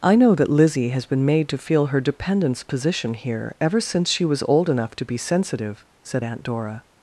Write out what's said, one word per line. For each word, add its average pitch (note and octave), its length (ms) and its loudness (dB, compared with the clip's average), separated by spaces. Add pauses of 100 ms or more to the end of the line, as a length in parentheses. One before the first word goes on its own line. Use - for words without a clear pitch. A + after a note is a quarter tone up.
I F#3+ 120 6
know A#3+ 180 6
that D3+ 160 2
Lizzie D3 400 4
has B2+ 160 -4
been C3+ 200 0
made D3+ 240 2
to C3+ 100 -4
feel D3 280 0
her C3+ 140 0
dependents D3 640 -2
position C3+ 500 -4
here A2+ 480 -6
ever E3 180 2
since F3 300 -2
she - 160 -2
was D3 180 0
old D3 240 2
enough A#2+ 280 -2
to C3 100 -6
be A#2+ 120 -6
sensitive,' A#2 680 -4 (180)
said B2 220 -4
Aunt A#2 200 -8
Dora. A2+ 420 -6 (180)